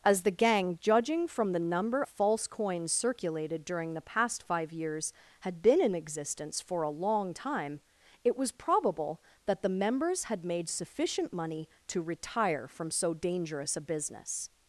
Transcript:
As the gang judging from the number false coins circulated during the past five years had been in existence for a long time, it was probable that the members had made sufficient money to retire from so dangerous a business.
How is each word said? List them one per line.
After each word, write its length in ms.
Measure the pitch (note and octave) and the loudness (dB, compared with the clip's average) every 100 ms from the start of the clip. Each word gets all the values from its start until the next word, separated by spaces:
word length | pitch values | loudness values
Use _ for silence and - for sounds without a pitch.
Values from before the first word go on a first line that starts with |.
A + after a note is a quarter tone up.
As 200 | G#3 G3 | 4 4
the 80 | G3+ | 2
gang 480 | F3 A#3 G#3+ F3+ E3+ | 4 4 6 2 0
judging 460 | G#3+ A3 A#3+ E4 E4+ | 4 4 4 0 0
from 240 | - G#3 | 0 2
the 80 | F3 | 2
number 440 | E3+ F3 A3 C4 - | 2 2 2 0 -2
false 400 | - G3+ A3 - | 2 2 2 -2
coins 460 | - G#3 F3 E3 | -4 -2 -2 -2
circulated 720 | - A#3 B3 F3 D#3+ D#3 D#3+ | 0 0 0 -2 -2 -4 -4
during 300 | D3+ F3 E3 | -4 -4 -4
the 140 | D#3+ - | -6 -4
past 360 | A3 A#3 - | 0 0 -2
five 280 | - E3+ D#3+ | -2 -2 -2
years 400 | E3 D#3+ D#3 D#3 - - _ | -4 -4 -4 -8 -10 -20 _
had 240 | F#3+ E3+ | -10 4
been 180 | G3+ D#4+ | 6 6
in 140 | A#3+ F3 | 4 2
existence 640 | D#3 D3+ C#3+ - D3+ - | -4 -8 -8 -8 -8 -8
for 240 | - F3+ | -4 -2
a 60 | D3+ | -2
long 440 | D3+ G3 G#3+ F#3+ | -2 0 0 -2
time, 460 | D#3+ C4 C4 D3 D3 _ _ - _ | -6 -4 -4 -4 -10 _ _ -20 _
it 120 | A#3+ - | 0 2
was 160 | C4 | -2
probable 680 | - - F4+ A#3+ D#3+ D3+ D#3+ _ _ - | -4 2 4 4 0 -6 -6 _ _ -2
that 180 | F#3+ | 0
the 60 | G3 | 0
members 540 | F#3+ G3+ C4 E4 F#4 | 2 2 2 0 -2
had 200 | - F#3 | -2 -4
made 260 | F3 F3 E3+ | -2 -2 -2
sufficient 640 | - E3 - D#4 - A3 | -6 -6 -2 -2 0 -2
money 340 | F3 D#3+ D#3 D#3 _ - | -4 -4 -6 -10 _ -6
to 140 | F#3 | -4
retire 680 | E3 E3 - A#3 G3+ D3 B2+ | -2 -6 -4 0 2 0 -4
from 240 | - E3 | -8 -4
so 220 | - F3 | 0 -2
dangerous 640 | E3 F3+ F3+ D#3+ D3+ D3 E3+ | 0 -2 -2 -2 -4 -4 -6
a 60 | |
business. 680 | D3 D#3 - A2 - - - _ | -4 -4 -4 -10 -10 -8 -10 _